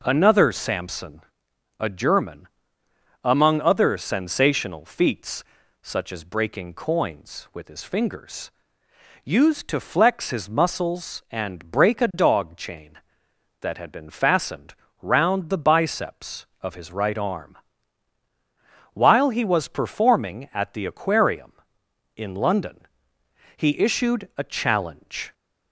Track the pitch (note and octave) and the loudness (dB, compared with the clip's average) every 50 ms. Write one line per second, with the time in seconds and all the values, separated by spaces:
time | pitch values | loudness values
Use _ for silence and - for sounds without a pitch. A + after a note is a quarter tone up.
0 | - B2 C3 D3 F3+ G#3 G#3+ G3+ E3 A#2+ F#2+ - - - G#2 F2+ F2+ F2+ - - | 2 2 2 6 6 6 6 6 4 4 2 -2 -4 -4 -4 -4 -6 -8 -10 -12
1 | F#2 D#2+ D2 D#2 _ _ _ _ _ _ _ _ _ _ _ _ A2 G#2+ F#2+ F2 | -12 -14 -16 -18 _ _ _ _ _ _ _ _ _ _ _ _ -6 -6 -4 -2
2 | A#2+ C#3+ F#3+ G3 C3 E2+ D2+ D2 F2 _ _ _ _ _ _ _ _ _ _ _ | 0 2 2 2 0 -2 -10 -16 -20 _ _ _ _ _ _ _ _ _ _ _
3 | _ _ _ _ - B2 B2+ C#3+ D3+ D#3 D#3 D3+ C3 E3 F#3 F#3 G#3 C#3+ G#2 F#2 | _ _ _ _ 0 2 4 4 4 4 4 4 2 2 2 4 2 0 0 -2
4 | - - A2+ G2 F#2 F2+ - - C3 C#3+ C#3 - - G2 F2 D#2 D#2 - - - | -4 -4 -4 -4 -4 -6 0 2 2 2 2 0 -6 -6 -10 -12 -14 -18 -2 0
5 | F3+ D3+ G2+ _ - - - - - _ _ _ _ _ _ _ _ - - F#2+ | 0 0 0 _ -10 -14 -14 -14 -16 _ _ _ _ _ _ _ _ -6 -4 -4
6 | F#2 - F#2+ E2+ D#2+ F2 G2 A2 A2 G#2+ - G#2 F2+ F2 E2+ - - - E3 E3+ | -4 -4 -12 -12 -12 -6 -2 -2 -2 -2 -4 -10 -12 -10 -12 -8 -4 -2 0 0
7 | C3 F2+ D#2 D2 - - - - - _ _ F2 E2 - D#3 - - - - G#3 | -2 -4 -6 -12 -18 -18 -18 -18 -18 _ _ -14 -14 -12 -16 -16 -10 -6 -4 -4
8 | A#3+ G#3+ F#2 D#2 - - - - - - _ _ _ _ _ _ _ _ _ _ | -4 -4 -6 -10 -16 -16 -16 -16 -16 -18 _ _ _ _ _ _ _ _ _ _
9 | _ - - _ _ - D#3 A3+ C#4+ D#4+ D4+ - - - - C3 - - - E3+ | _ -20 -20 _ _ 0 2 4 4 4 2 0 -6 -4 -4 -4 -4 -2 2 4
10 | G#3+ B3 A#3+ - - - C3+ A2+ F#2+ G2+ G#2 C3 E3+ F3 - - F3+ E3+ F3 F3+ | 4 4 4 0 -8 -6 -6 -6 -6 -2 2 2 2 2 0 -4 -4 -4 -4 -6
11 | - - - - _ _ - A2+ G#2+ G2 F#2 E2 E2 E2 E2+ B2 D#3+ G#3 A#3+ - | -10 -14 -16 -16 _ _ -6 -6 -6 -6 -6 -10 -14 -4 4 4 4 4 4 0
12 | B3+ G#3 - D#3+ F#3 C#3+ A2+ G2+ F#2 D#2+ E2+ - - - F2 D#2 D#2 D2+ D2+ - | -2 -2 0 2 2 4 4 2 -2 -6 -12 -14 -12 -12 -12 -14 -16 -20 -20 -20
13 | _ _ _ _ _ _ _ _ _ _ _ _ - F2 E2 F2 E2+ D#2 - E2+ | _ _ _ _ _ _ _ _ _ _ _ _ -8 -8 -6 -6 -12 -12 -12 -14
14 | D#2 D#2 - - C3+ C#3 E3+ F#3 - - - C#2+ D2 - - _ _ _ _ _ | -14 -14 -6 0 2 2 2 2 -2 -6 -12 -14 -16 -20 -20 _ _ _ _ _
15 | - F2+ A#2 C#3 D#3 F3+ F#3+ F#3+ E3+ D#3 G3 E3+ C#3 D#3+ D#3 E3 E3 D#3 - - | -2 2 2 4 4 2 0 -2 -2 -4 -6 2 4 4 4 4 2 -2 -4 -8
16 | F#2 - _ _ - - - - - _ _ _ - F#2 - F#2 E2 D#2+ F2 G2 | -10 -10 _ _ -16 -16 -16 -16 -18 _ _ _ -10 -8 -8 -8 -14 -10 -4 -2
17 | G2+ G#2+ G#2+ A2 G#2 G2 F#2 E2 D2+ D2 - - _ _ _ _ _ _ _ _ | -2 -2 -2 -2 -4 -6 -6 -8 -10 -16 -20 -20 _ _ _ _ _ _ _ _
18 | _ _ _ _ _ _ _ _ _ _ _ _ _ _ _ - _ _ _ G2 | _ _ _ _ _ _ _ _ _ _ _ _ _ _ _ -20 _ _ _ 4
19 | A#2 C3+ F#3+ B3 C#4+ C#4 A3 A#3 A#3 F#3+ F3+ E3 - - - - B2 G#2 - - | 6 6 6 6 4 2 0 -2 0 2 0 0 0 -4 -4 -4 -4 -4 -2 2
20 | G#3+ B3+ A#3 D#3+ G#2+ F#2 F2 A2+ C#3 - - G2+ G2+ _ - G#2+ G2 F2 - - | 4 4 4 4 2 -6 -8 -10 -14 -8 -4 -4 -4 _ -4 -6 -6 -6 -6 -6
21 | - G3 G3+ A3+ G3+ B2 F2 D2 B1 G#1+ _ _ _ _ _ _ _ _ _ _ | -2 0 2 4 4 2 2 -2 -10 -20 _ _ _ _ _ _ _ _ _ _
22 | _ _ _ - A2 G2 F#2 G2 A2+ D3+ G3+ G#3 C3+ D#2+ - _ _ _ _ _ | _ _ _ -10 -8 -8 -4 0 0 2 2 0 -2 -4 -12 _ _ _ _ _
23 | _ _ _ _ _ _ _ _ _ - _ _ - D3 D3 - F#3+ A#3 - - | _ _ _ _ _ _ _ _ _ -20 _ _ 0 0 2 2 0 0 0 0
24 | B3 A#3+ A#3+ A3+ - - _ - C#3 _ - - - C3+ A2 G#2 F2+ E2 D2 - | 0 -2 -2 -4 -6 -10 _ -10 -10 _ -8 -2 0 2 2 2 0 -4 -10 -14
25 | _ _ - - - - _ _ _ _ _ _ _ _ | _ _ -12 -12 -12 -14 _ _ _ _ _ _ _ _